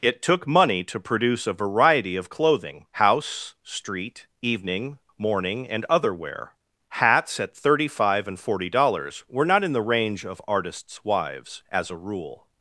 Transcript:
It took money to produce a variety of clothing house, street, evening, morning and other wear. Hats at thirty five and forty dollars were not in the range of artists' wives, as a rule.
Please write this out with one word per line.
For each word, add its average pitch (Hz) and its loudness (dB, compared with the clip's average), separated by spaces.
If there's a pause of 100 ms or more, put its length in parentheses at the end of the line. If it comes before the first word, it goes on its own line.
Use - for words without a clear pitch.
It 120 0
took 180 2
money 139 4
to - -10
produce 117 -2
a 101 -2
variety 104 2
of 92 -8
clothing 92 -2
house, - 2 (100)
street, - -10 (120)
evening, 117 -4 (200)
morning 104 -2
and 110 -6
other 147 2
wear. 78 -10 (380)
Hats 123 4
at - -6
thirty 147 2
five 101 0
and 92 -10
forty 92 -2
dollars 95 0
were 139 -2
not 196 4
in 160 -2
the 120 0
range 107 0
of 92 -12
artists' 95 -4
wives, 76 -4
as 92 -2
a 87 -10
rule. 87 -10 (140)